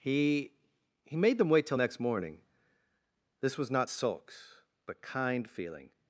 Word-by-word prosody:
He 145 +1 +1 0.5
he 150 - -11
made 220 +10 +5
them - - +4
wait 155 -1 +5
till 135 - 0
next 125 -2 +1
morning. 90 -10 -3 1.0
This 135 +1 -1
was 140 -4 -2
not 130 -1 +1
sulks, - - -6 0.2
but - - -12
kind 125 -3 -3
feeling. 80 -6 -11
130 Hz, 150 wpm, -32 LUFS, 120-145 Hz, 1.0 s, made